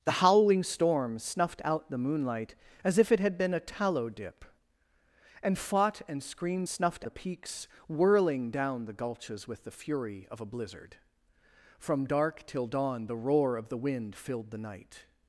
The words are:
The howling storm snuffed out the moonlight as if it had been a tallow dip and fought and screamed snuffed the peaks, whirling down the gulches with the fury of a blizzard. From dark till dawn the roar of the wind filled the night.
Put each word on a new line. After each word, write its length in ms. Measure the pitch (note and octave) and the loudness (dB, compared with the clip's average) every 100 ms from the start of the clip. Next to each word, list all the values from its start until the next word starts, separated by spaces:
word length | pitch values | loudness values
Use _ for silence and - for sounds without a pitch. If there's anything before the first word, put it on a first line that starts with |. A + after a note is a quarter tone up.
The 60 | - | 0
howling 520 | D3 F#3 G#3 G#3 F#3+ | 6 8 8 8 4
storm 560 | F3 - E3+ D3+ B2 A2+ | 2 2 4 4 0 -4
snuffed 420 | - - E3+ - | -6 0 0 0
out 260 | D3+ D#3 - | -2 -2 -2
the 80 | C3 | -4
moonlight 580 | C3 D#3 B2+ A2+ A2+ - - - | 0 0 0 -2 -6 -12 -20 -4
as 140 | F#3+ F#3 | 2 4
if 140 | A3 | 4
it 80 | A3 | 4
had 180 | G3+ F3+ | 2 0
been 160 | F#3 | 0
a 60 | E3+ | 0
tallow 500 | - - G3+ D#3 A#2 | -4 -2 0 0 -2
dip 360 | G#2 F#2 _ - _ _ _ _ _ _ _ _ - | -6 -12 _ -20 _ _ _ _ _ _ _ _ -4
and 140 | G3 F#3 | -2 -2
fought 440 | - G3 G#3 - - | 0 2 2 0 -8
and 160 | C#3+ | -8
screamed 460 | - - F3 F#3 | -8 -6 -4 -2
snuffed 420 | F3+ - F3 - | -4 0 -2 -2
the 60 | - | -12
peaks, 580 | - F#3 F3 - - - - - | -10 -10 -10 -12 -14 -16 -20 -8
whirling 600 | D3+ F#3+ G#3 F3+ C3+ A#2+ | 2 6 6 4 0 -2
down 360 | C#3 C#3 B2+ A2 | -2 -2 -4 -8
the 80 | |
gulches 540 | G#2 A#2+ A#2 - G#2 - | -6 -6 -6 -10 -10 -10
with 160 | A2 | -12
the 80 | - | -12
fury 560 | - - D3 A2+ G2 F#2 | -14 -6 -4 -4 -10 -14
of 100 | A2+ | -14
a 60 | G#2+ | -10
blizzard. 500 | A#2+ G#2 F#2 F2+ - _ _ _ _ _ _ _ _ | -8 -10 -12 -20 -20 _ _ _ _ _ _ _ _
From 280 | - C#3+ C3+ | -4 -2 0
dark 400 | D3 D#3 - - | 0 0 -4 -8
till 200 | C#3 A#2+ | -6 -4
dawn 400 | C#3 C3+ B2 A2 | -2 -2 -4 -6
the 100 | A#2 | -6
roar 400 | B2 D3 C3+ A#2 | 0 2 2 -2
of 120 | A2+ | -6
the 100 | B2 | -6
wind 360 | C#3 C3 G#2+ | -4 -4 -8
filled 380 | F#2+ - B2 A2 | -10 -8 -8 -8
the 60 | A2 | -12
night. 480 | A2 F#2 - - _ _ | -12 -12 -18 -20 _ _